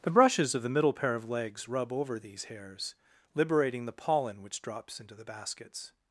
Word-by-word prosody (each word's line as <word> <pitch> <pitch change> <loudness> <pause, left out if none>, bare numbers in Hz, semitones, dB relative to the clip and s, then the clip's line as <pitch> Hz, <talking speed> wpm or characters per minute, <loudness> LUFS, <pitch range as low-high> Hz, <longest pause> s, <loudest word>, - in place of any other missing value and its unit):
The 175 - 0
brushes 205 - +8
of 130 - -1
the 120 - -2
middle 150 +1 +5
pair 135 -3 0
of 115 -1 -6
legs 115 -4 -4
rub 125 0 -2
over 130 -3 -2
these 105 -3 -10
hairs, 100 -4 -9 0.4
liberating 150 -6 +3
the 115 - -7
pollen, 130 -11 0
which 100 - -7
drops - - -9
into 105 0 -18
the 110 - -17
baskets. 105 -1 -9
120 Hz, 195 wpm, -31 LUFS, 110-145 Hz, 0.4 s, brushes